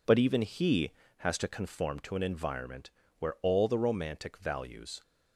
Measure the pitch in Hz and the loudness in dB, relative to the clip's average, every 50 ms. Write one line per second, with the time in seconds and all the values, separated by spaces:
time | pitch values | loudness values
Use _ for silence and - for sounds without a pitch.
0 | _ - 113 117 123 131 131 120 110 - - - 175 185 135 87 73 - _ _ | _ 6 6 6 6 4 4 2 0 -2 -2 0 2 4 4 2 2 -2 _ _
1 | - _ _ _ - 90 85 - - - - - 98 - - - 87 76 71 71 | -20 _ _ _ -2 -2 0 0 -4 -4 -4 -6 -8 -8 -4 -4 -4 -4 -4 -6
2 | - - 98 95 92 92 90 78 82 73 67 64 64 62 64 67 - - _ _ | -8 -6 -4 -2 -2 -2 -2 -2 -4 -4 -4 -4 -8 -10 -12 -14 -16 -18 _ _
3 | _ _ _ _ 82 80 - _ - 92 92 98 104 110 120 113 117 120 113 95 | _ _ _ _ -4 -4 -4 _ 2 2 4 4 4 4 2 2 2 0 0 -2
4 | 82 78 78 - - - - - - 80 73 67 64 62 57 53 57 - - - | -4 -6 -6 -8 -12 -14 -14 -6 -6 -4 -4 -4 -6 -10 -12 -14 -14 -14 -14 -16
5 | _ _ _ _ _ _ _ | _ _ _ _ _ _ _